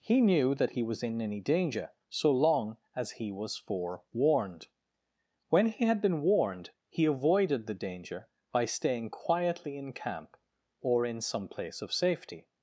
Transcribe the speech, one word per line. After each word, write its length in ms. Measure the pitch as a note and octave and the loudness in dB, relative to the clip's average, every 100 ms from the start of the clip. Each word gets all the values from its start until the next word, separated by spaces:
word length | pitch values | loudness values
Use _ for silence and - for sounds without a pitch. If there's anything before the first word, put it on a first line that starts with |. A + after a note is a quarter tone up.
He 180 | - C4 | 2 4
knew 360 | A3 E3+ C3 | 6 6 4
that 160 | C#3 B2+ | 2 0
he 120 | C3 | 0
was 200 | A2+ A2 | -2 -2
in 180 | A#2 A2+ | -2 -2
any 180 | A2 G#2 | -4 -4
danger 520 | F#2+ E3+ F3 A2+ E2 _ _ | 0 2 2 -2 -8 _ _
so 220 | - D#3 | 0 2
long 460 | B2+ D#3 D3 G#2+ A2+ _ | 4 4 2 0 -8 _
as 160 | - A#2+ | -8 -6
he 200 | - G#2+ | -6 -6
was 260 | G2 G#2+ - | -4 -6 -8
forewarned. 1080 | - F#2+ F2 F2+ _ A2+ D3 D3 G2 E2 - _ _ _ _ _ _ _ _ | -6 -4 -4 -6 _ 0 2 2 0 -8 -18 _ _ _ _ _ _ _ _
When 180 | E3 A3+ | 4 4
he 180 | - | 2
had 160 | A3+ A3 | 0 2
been 200 | G3+ D#3+ | 2 2
warned 500 | D#3 G3+ G#2+ F2+ F2 _ _ | 2 2 2 -4 -12 _ _
he 160 | - | 2
avoided 640 | D#3 C3+ C#3+ G3 F#3+ C3 A2 | 2 4 4 4 2 0 -2
the 60 | |
danger 540 | F#2+ G2 F#2 F2 F2+ - _ _ | -6 -6 -8 -8 -10 -10 _ _
by 140 | B2 | -2
staying 460 | A#2 - D3 A#2+ A2+ | -2 -2 -2 -2 -6
quietly 680 | - - E3+ F3 E3+ D3 C#3 | -8 -2 0 0 -2 -8 -8
in 160 | C#3 | -10
camp, 420 | C3+ A#2+ E2+ D#2 - _ _ _ _ | -8 -8 -8 -12 -20 _ _ _ _
or 240 | C3 A#2+ | 0 2
in 160 | A#2+ A#2 | 0 -4
some 260 | A2+ A2+ G2 | -4 -4 -6
place 340 | - F2 - | -8 -8 -8
of 120 | G#2 | -6
safety. 540 | - F3+ F3 - E2+ _ _ | 0 0 0 -6 -16 _ _